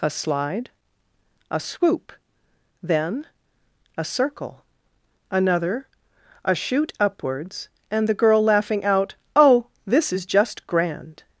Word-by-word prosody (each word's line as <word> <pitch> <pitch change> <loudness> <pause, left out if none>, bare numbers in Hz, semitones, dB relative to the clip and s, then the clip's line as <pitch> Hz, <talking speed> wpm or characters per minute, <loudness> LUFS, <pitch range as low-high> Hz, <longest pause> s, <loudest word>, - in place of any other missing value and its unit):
"A 155 - +2
slide, 150 - -4 0.8
a - - -1
swoop, 345 -1 -1 0.7
then 175 - -2 0.7
a - - -3
circle, 275 +3 -4 0.6
another, 190 +5 0 0.6
a - - +2
shoot 295 +5 -1
upwards, 185 -5 -3 0.2
and 220 0 0
the 215 - +1
girl 220 -1 +5
laughing 210 -1 +2
out, 195 -1 +1 0.2
'Oh, 260 -5 +7 0.2
this 260 - +2
is 185 -1 -3
just 205 +3 +1
grand!' 165 -2 -3
205 Hz, 110 wpm, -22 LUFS, 175-240 Hz, 0.8 s, Oh